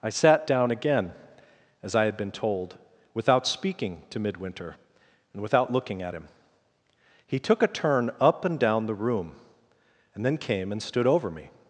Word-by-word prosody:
I 110 Hz, -, -2 dB
sat 155 Hz, +6 st, +5 dB
down 125 Hz, -3 st, +3 dB
again, 120 Hz, -, 0 dB, 0.7 s
as -, -, -6 dB
I 110 Hz, -1 st, +5 dB
had 110 Hz, 0 st, -2 dB
been 100 Hz, -2 st, -5 dB
told, 95 Hz, -5 st, -4 dB, 0.4 s
without 125 Hz, +3 st, +3 dB
speaking 130 Hz, -, -3 dB
to 115 Hz, -, -7 dB
Midwinter, 95 Hz, -5 st, -7 dB, 0.6 s
and 100 Hz, -, -10 dB
without 120 Hz, +4 st, +2 dB
looking 105 Hz, -7 st, -2 dB
at 90 Hz, -1 st, -7 dB
him. 85 Hz, -2 st, -13 dB, 1.0 s
"He 135 Hz, -, -3 dB
took 220 Hz, -, +2 dB
a 225 Hz, -, +6 dB
turn 135 Hz, -11 st, +1 dB
up 160 Hz, +2 st, +5 dB
and 170 Hz, -4 st, -1 dB
down 110 Hz, -1 st, +2 dB
the 110 Hz, -, -3 dB
room, 105 Hz, -6 st, -3 dB, 0.8 s
and 105 Hz, -, -8 dB
then 140 Hz, +5 st, +1 dB
came 100 Hz, -8 st, -3 dB
and 105 Hz, +1 st, -5 dB
stood 120 Hz, +3 st, -1 dB
over 170 Hz, -, +3 dB
me. 80 Hz, -2 st, -15 dB
110 Hz, 175 wpm, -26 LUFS, 100-130 Hz, 1.0 s, a